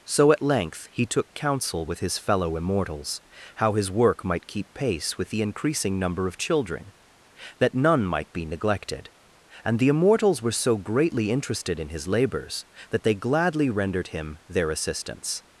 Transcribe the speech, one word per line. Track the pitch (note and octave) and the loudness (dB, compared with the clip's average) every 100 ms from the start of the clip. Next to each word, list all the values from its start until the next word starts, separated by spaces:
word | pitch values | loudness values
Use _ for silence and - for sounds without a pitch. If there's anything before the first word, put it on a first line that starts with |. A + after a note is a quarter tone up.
So | - - D3 | -2 4 6
at | D#3 | 6
length | C#3 C3 E2 - - | 4 2 0 -6 -10
he | - | -4
took | A#2 C#3 - | 0 0 -2
counsel | - D3 C3+ - E2+ | -4 -2 -2 -2 -4
with | D#2+ F2 | -4 -4
his | F#2 - | -4 -4
fellow | - G2 E2+ | 0 2 2
immortals | E2 F2 G2 E2 D2 C#2+ - _ - - | -2 0 0 -2 -6 -8 -10 _ -20 -20
how | - A2 | 0 0
his | G#2+ G2 | 2 0
work | F#2+ A#2 F2+ | 4 4 4
might | F#2+ E2+ - | -2 -2 -4
keep | G#2 F#2+ | -8 -8
pace | - C3+ D#2+ - - | -4 -2 -2 -4 -6
with | F#2 | -4
the | A2 | -2
increasing | G#2+ - D3+ D#3 G2+ F#2+ | -2 -2 -2 -2 -2 0
number | F#2 F2+ F#2 | 0 0 -4
of | - | -4
children | - D#3+ G2 D2+ - - _ _ _ - - - | 0 0 0 -8 -10 -20 _ _ _ -20 -20 0
that | B2+ | 2
none | B2+ D3+ D#3 | 4 4 4
might | F#2+ D2+ D2+ | 2 -2 -4
be | F2 | -6
neglected. | D#2+ D#2+ G#2+ G2 - C2+ - _ _ _ _ - | -6 -4 -2 -2 -4 -12 -14 _ _ _ _ -8
And | G#2+ A2+ | -2 2
the | C3 | 4
immortals | D3+ F#3 A3 G#3 D3 | 6 4 6 4 2
were | A2+ | 0
so | A2 C3 A2 | 0 2 0
greatly | F#2 A#2 E3 - G#2 | 0 0 2 0 0
interested | B2+ - A2+ - D#2+ | 0 -2 -6 -4 -6
in | D2+ | -6
his | D#2+ D2+ | -8 -2
labors | G#2 B2+ D2+ B1+ - - - - | 0 2 -2 -6 -12 -12 -20 -6
that | A2+ | -2
they | A2+ | 0
gladly | G2+ A#2+ D3 F3 D#3 C#3+ | 0 0 2 2 2 0
rendered | G#2 G2 F#2 E2+ | 2 0 -2 -4
him | E2+ D#2 D2+ - | -6 -8 -10 -4
their | F#2 D#2+ | 0 0
assistance. | D#2 - - - - - - _ _ | -2 -4 -6 -8 -10 -8 -8 _ _